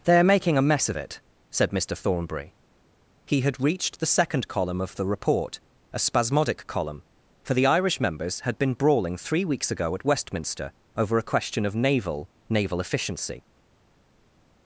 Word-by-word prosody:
"They're 175 0 +8
making 185 -5 +5
a 135 - +5
mess 145 -1 +4
of - - -3
it," - - -8 0.3
said - - +2
Mister - - -1
Thornbury. 85 -3 -4 0.7
He 140 - +1
had 135 -1 -1
reached 160 +8 0
the 160 - +3
second 160 -8 +2
column 90 -2 -2
of 95 0 -5
the 95 - -3
report, 100 +1 -1 0.3
a - - -5
spasmodic 140 +6 +2
column, 75 -2 -5 0.4
for - - -1
the 130 +1 +4
Irish 180 +5 +3
members 90 +2 -2
had 120 -3 -3
been 135 -2 +1
brawling 110 - +2
three 160 - -1
weeks 145 - -1
ago - - -2
at - - -10
Westminster - - -1 0.2
over 115 0 +1
a 115 - -2
question 110 - 0
of 100 +1 -3
naval 115 - 0 0.2
naval 100 -5 0
efficiency. 90 - -3
125 Hz, 165 wpm, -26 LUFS, 95-150 Hz, 0.7 s, They're